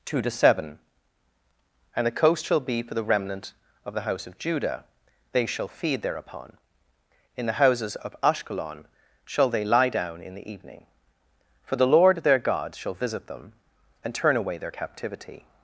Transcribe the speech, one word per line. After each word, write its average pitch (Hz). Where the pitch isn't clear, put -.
Two 143
to 113
seven 90
And 120
the 120
coast 160
shall 165
be 123
for 117
the 113
remnant 98
of 104
the 107
house 101
of 90
Judah; 113
they 120
shall 110
feed 139
thereupon: 80
in 123
the 113
houses 120
of -
Ashkelon 80
shall 139
they 113
lie 120
down 87
in 90
the 98
evening: -
for -
the 127
LORD 170
their 143
God 85
shall -
visit 110
them, 71
and 117
turn 143
away 92
their 85
captivity. 82